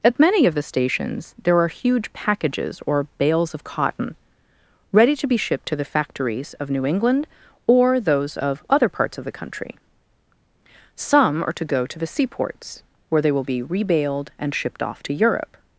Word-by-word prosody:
At 235 +3 +4
many 335 0 +7
of 165 - +1
the 150 - -1
stations 130 +4 -3
there 175 0 +4
are 170 - +4
huge 245 +6 -1
packages 200 -9 -2
or 145 -1 +1
bales 160 +3 +2
of 155 - -9
cotton - - -3 0.8
ready 230 +8 +7
to 280 0 -3
be 250 -2 +2
shipped - - -2
to 155 - -1
the 145 -1 -4
factories 135 -4 -3
of 145 -1 -7
New 135 -1 -1
England 240 - +1 0.4
or 250 +1 +6
those 145 - 0
of 140 +1 -3
other 280 +2 +5
parts - - -2
of - - -8
the - - -7
country. - - -10 1.2
Some 215 - +4
are 170 - -2
to 165 - -5
go 135 -5 0
to 160 - -11
the 165 - -3
seaports, 265 - -4 0.3
where 155 -1 +4
they 150 -1 +3
will 140 -2 -1
be 125 -1 -3
rebaled 150 -5 -1
and 145 -1 -4
shipped - - -3
off - - -6
to 140 - -4
Europe. 230 +9 +1
160 Hz, 180 wpm, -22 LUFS, 140-235 Hz, 1.2 s, many